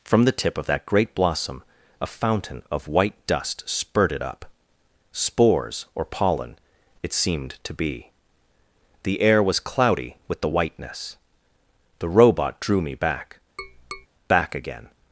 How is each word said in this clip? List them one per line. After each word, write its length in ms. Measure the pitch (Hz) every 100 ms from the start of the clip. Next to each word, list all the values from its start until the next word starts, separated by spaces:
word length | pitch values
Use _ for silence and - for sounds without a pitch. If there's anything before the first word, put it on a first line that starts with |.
From 220 | - 110
the 60 | 123
tip 260 | - - -
of 80 |
that 200 | 73 73
great 300 | - 101 113
blossom 480 | - 90 78 - 67 _ _ _ _
a 60 | -
fountain 560 | - 113 110 - 62 _
of 160 | 76 76
white 280 | 78 104 - -
dust 360 | 78 - -
spurted 580 | - - - 110 92 69
up. 220 | 64 - - _ _ _ _ _ _
Spores 760 | - - - 117 80 58 - -
or 100 | -
pollen, 500 | 80 - 95 76 60 - _ _ _ _
it 100 | -
seemed 420 | - - 80 65 -
to 80 | -
be. 380 | 80 80 62 - _ _ _ _ _ _ _ _ _
The 180 | 95 98
air 220 | 107 107
was 160 | 98 -
cloudy 580 | - - 123 98 62 - -
with 140 | 85
the 80 | 78
whiteness. 680 | 82 82 - - - - - _ _ _ _ _ _ _ _
The 100 | 85
robot 500 | 95 120 78 71 -
drew 220 | - 98
me 140 | 78
back, 420 | 67 82 69 - - _ - - - _ - _ _ _
back 260 | 90 78
again. 340 | 73 65 60 55 _ _